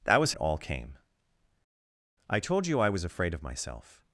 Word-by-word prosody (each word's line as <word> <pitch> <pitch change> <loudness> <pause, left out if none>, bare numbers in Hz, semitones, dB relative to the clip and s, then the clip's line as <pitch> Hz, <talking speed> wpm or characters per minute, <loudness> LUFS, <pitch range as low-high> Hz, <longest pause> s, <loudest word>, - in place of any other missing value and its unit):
That - - +8
was - - +4
it - - -1
all 75 0 0
came. 70 -3 -8 1.3
I 100 - +2
told 185 - +1
you 150 -6 +2
I 105 -1 +6
was 95 -3 -2
afraid 85 0 -2
of 80 - -8
myself. 65 -3 -9
85 Hz, 190 wpm, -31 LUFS, 75-105 Hz, 1.3 s, That